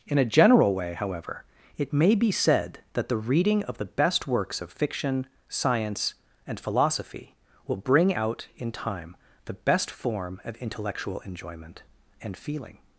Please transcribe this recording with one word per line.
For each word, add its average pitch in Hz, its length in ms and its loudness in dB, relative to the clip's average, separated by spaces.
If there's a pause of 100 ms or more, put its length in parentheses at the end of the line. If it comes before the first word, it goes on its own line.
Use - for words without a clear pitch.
In 143 100 0
a 135 80 4
general 156 480 8
way, 90 200 -2
however, 92 520 -6 (320)
it - 160 -2
may 165 220 6
be 214 160 2
said 95 480 2 (140)
that 117 160 -2
the 117 80 0
reading 170 460 2
of - 140 -6
the 107 80 -4
best 151 420 0
works 117 340 -2
of 85 100 -10
fiction, 131 560 -2 (200)
science, 110 680 -2 (300)
and 127 140 -8
philosophy - 760 -2 (320)
will 120 100 -2
bring 147 380 2
out 110 360 -4 (100)
in 117 140 -6
time 87 460 -8 (280)
the 107 80 -8
best 151 380 0
form 95 540 -6
of 113 120 -8
intellectual 104 640 -6
enjoyment 82 640 -12 (380)
and 101 160 -8
feeling. 131 420 -10 (200)